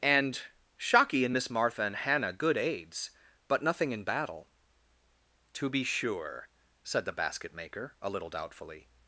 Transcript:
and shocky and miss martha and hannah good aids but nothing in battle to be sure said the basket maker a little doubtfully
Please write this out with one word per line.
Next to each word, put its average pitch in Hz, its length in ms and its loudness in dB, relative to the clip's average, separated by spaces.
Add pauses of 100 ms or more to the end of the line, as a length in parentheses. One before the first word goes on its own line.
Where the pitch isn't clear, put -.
and 139 400 4 (360)
shocky 233 480 6
and 123 100 0
miss 127 160 0
martha 113 340 2
and 101 140 0
hannah 139 360 0
good 151 240 2
aids 104 540 -4 (360)
but 135 160 2
nothing 156 300 0
in 104 120 -4
battle 104 440 -4 (1040)
to 139 140 -2
be 135 160 0
sure 82 640 -4 (340)
said 113 220 -2
the 90 80 -4
basket 82 420 -4
maker 90 480 -10
a 101 80 -2
little 87 180 -4
doubtfully 80 600 -10 (180)